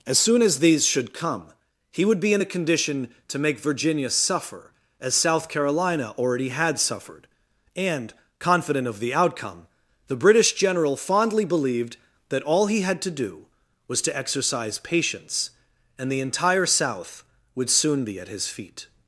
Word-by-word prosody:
As - - +4
soon 235 +2 +6
as 195 - +4
these 160 -2 +5
should - - +1
come - - -6 0.5
he 175 - 0
would 220 -3 +2
be 210 +1 +3
in 200 - +2
a 190 - 0
condition 155 -8 -1 0.2
to 140 - -6
make 150 -1 0
Virginia 150 -2 -2
suffer - - 0 0.3
as 130 -1 0
South 160 -1 +3
Carolina 145 -4 -1
already 125 +1 -1
had 155 +2 -1
suffered, - - -2 0.5
and, 160 - -4 0.2
confident 150 -7 +1
of 115 -4 -8
the 120 +2 -4
outcome, 110 - -1 0.4
the 135 - -4
British 215 - +6
general 170 -8 +1
fondly 215 +6 +1
believed 125 -9 -2 0.3
that 135 -1 -3
all 175 +8 +2
he 215 0 0
had 190 -1 -2
to 190 - -3
do 150 -8 -8 0.4
was - - -1
to - - -1
exercise 110 -3 -2
patience, 170 +4 -2 0.5
and 130 0 -6
the 135 0 -2
entire 180 +8 +1
South - - 0 0.3
would 130 -1 -1
soon 140 0 +4
be 100 -4 -9
at 90 - -14
his - - -5
feet. - - -12
150 Hz, 165 wpm, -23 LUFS, 130-180 Hz, 0.5 s, soon